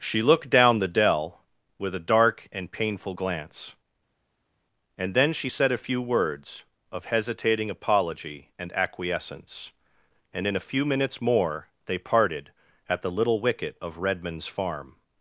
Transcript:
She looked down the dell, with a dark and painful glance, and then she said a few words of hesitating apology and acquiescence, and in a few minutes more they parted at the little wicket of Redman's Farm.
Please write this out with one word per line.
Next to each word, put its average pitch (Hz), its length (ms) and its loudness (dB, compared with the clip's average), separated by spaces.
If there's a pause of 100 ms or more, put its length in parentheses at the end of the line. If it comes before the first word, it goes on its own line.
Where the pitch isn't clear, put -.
She 110 200 -2
looked 143 260 4
down 123 300 8
the 98 80 0
dell, 87 560 2 (340)
with 98 160 -4
a 85 160 -8
dark 113 420 4
and 92 200 -10
painful 104 420 -4
glance, 87 640 -6 (1200)
and 95 160 -4
then 139 200 2
she 139 160 -6
said 131 240 0
a 120 140 -4
few 127 140 -2
words 92 640 -2 (300)
of 90 140 -10
hesitating 113 640 0
apology 82 920 -2
and 87 140 -8
acquiescence, 87 1000 -6 (600)
and 95 140 -4
in 101 100 0
a 90 120 -4
few 135 180 -2
minutes 135 340 -2
more 92 480 0 (180)
they 92 120 -4
parted 90 540 0 (360)
at - 140 -2
the 117 80 -2
little 110 300 0
wicket 101 420 -2
of 85 160 -8
Redman's 85 480 -4
Farm. 73 520 -6 (240)